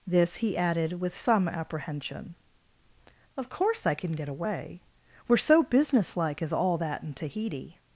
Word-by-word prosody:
This 175 -1 +3
he 220 -5 -1
added 170 0 0
with 180 0 -3
some 215 -7 +3
apprehension. 160 0 -6 1.0
"Of 260 -1 -6
course 445 - 0
I - - +3
can 175 -4 -4
get 155 -2 -5
away. 175 +4 -5 0.5
We're 240 - +6
so 315 +5 +7
businesslike 215 - +2
as 160 -1 -3
all 175 +1 +2
that 160 -3 -4
in 150 - -7
Tahiti." 160 +2 -6
175 Hz, 150 wpm, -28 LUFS, 160-220 Hz, 1.0 s, so